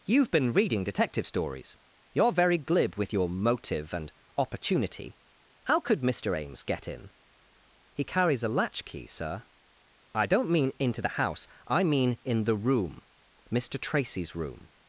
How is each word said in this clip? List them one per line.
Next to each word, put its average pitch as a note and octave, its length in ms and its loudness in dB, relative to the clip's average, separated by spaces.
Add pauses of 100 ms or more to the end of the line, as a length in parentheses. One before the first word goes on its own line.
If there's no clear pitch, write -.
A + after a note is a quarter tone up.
"You've B3 280 4
been C3 200 4
reading A#2+ 320 2
detective - 440 0
stories. C#2 500 -4 (380)
You're D3+ 180 4
very F3 240 4
glib D3+ 400 2
with G2+ 160 -2
your F#2 160 2
'motive F2+ 640 -2
and D#2+ 220 -6 (240)
opportunity'! - 800 -2 (460)
How D4+ 140 2
could F#3 240 0
Mister A#2+ 320 0
Ames D2 280 -6
get - 260 -4
in?" B1+ 220 -12 (800)
"He C#3+ 120 -4
carries D#3+ 380 2
a A#2 60 0
latchkey, A2+ 580 -4
sir." E2 380 -6 (680)
"I G#2+ 120 2
don't G#3 220 2
mean D3+ 300 2
into A#2+ 240 0
the - 180 -4
house, G2 260 -2 (220)
I D#3 160 2
mean C3 400 2
in A2+ 200 0
the A2 120 2
room, G#2 460 0 (480)
Mister - 260 -2
Tracy's A#2+ 580 -4
room." C#2 360 -6 (180)